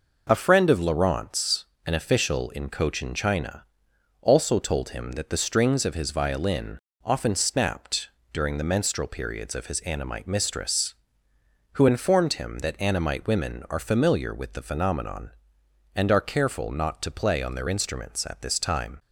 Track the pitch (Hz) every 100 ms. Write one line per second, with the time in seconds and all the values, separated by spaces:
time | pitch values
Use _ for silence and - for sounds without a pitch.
0 | _ _ - 113 - 190 180 104 85 78
1 | 92 64 52 - - - - _ - 82
2 | - 127 - 69 62 73 71 - 78 -
3 | 64 64 104 95 - - _ _ _ _
4 | _ _ - 147 - 107 - 73 64 62
5 | 60 64 - 85 - 110 120 135 95 82
6 | 71 78 71 69 92 76 55 - _ _
7 | - 131 123 95 - 131 95 - - -
8 | - _ _ - 73 73 78 98 - -
9 | 69 - 60 55 55 64 - - 90 76
10 | 65 57 - 101 - - 50 - - -
11 | _ _ _ _ _ _ _ - 135 123
12 | - 185 165 - 60 58 78 - 98 95
13 | 78 67 - 107 65 58 - 82 - 110
14 | 160 107 60 55 65 65 - 76 95 78
15 | 53 50 - _ _ _ _ _ _ -
16 | 98 101 - 147 139 - 57 69 78 -
17 | - - 110 78 64 65 67 101 - 64
18 | 55 - - - 64 - - 76 57 64
19 | _